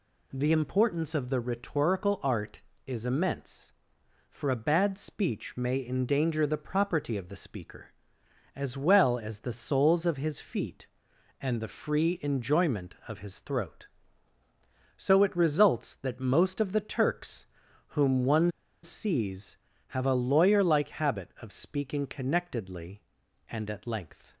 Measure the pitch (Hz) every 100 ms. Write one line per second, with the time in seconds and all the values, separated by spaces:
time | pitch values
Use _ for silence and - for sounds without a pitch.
0 | _ _ _ 135 151 160 147 196 220 170
1 | 160 151 127 127 120 120 - 143 151 185
2 | 202 202 139 117 107 - - _ - 120
3 | 120 135 180 98 - - - _ _ _
4 | _ _ _ - 143 120 110 160 202 196
5 | - - 180 107 - - 123 131 120 127
6 | 127 147 165 156 147 151 - 190 202 156
7 | - 104 87 98 - 98 82 87 - _
8 | _ _ _ _ _ 135 139 131 143 202
9 | 135 123 107 107 131 113 - 135 147 170
10 | 170 135 151 143 - 214 107 - - _
11 | _ _ _ _ 139 120 110 - - 151
12 | 165 180 147 139 117 156 175 104 90 -
13 | - 107 104 - - 135 87 - - _
14 | _ _ _ _ _ _ _ _ _ _
15 | - 196 196 175 165 147 202 123 - -
16 | 131 127 127 139 190 - 202 208 - -
17 | 170 - - - - _ _ _ _ -
18 | 139 131 127 151 170 - _ _ - -
19 | 214 147 101 95 - - _ _ _ 131
20 | 131 127 123 143 185 208 185 151 143 -
21 | 151 104 87 - 104 - - 143 143 143
22 | 139 - 131 170 - 120 92 87 85 98
23 | _ _ _ _ _ 113 104 104 - 113
24 | 85 - - _